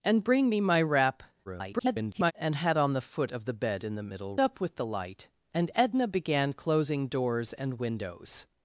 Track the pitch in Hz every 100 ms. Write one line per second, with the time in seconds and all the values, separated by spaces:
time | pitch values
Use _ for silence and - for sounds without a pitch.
0 | 190 220 202 262 262 214 196 170 160 143
1 | 131 - - _ - 92 98 - 254 202
2 | 110 - 170 - 160 143 170 160 143 135
3 | - - 135 123 110 110 117 98 107 104
4 | 101 95 98 101 269 - 180 - 117 104
5 | 90 98 - _ _ 170 175 - 247 254
6 | 240 185 165 143 139 139 165 156 147 143
7 | 135 135 123 117 117 - 135 120 120 113
8 | 95 85 - - - _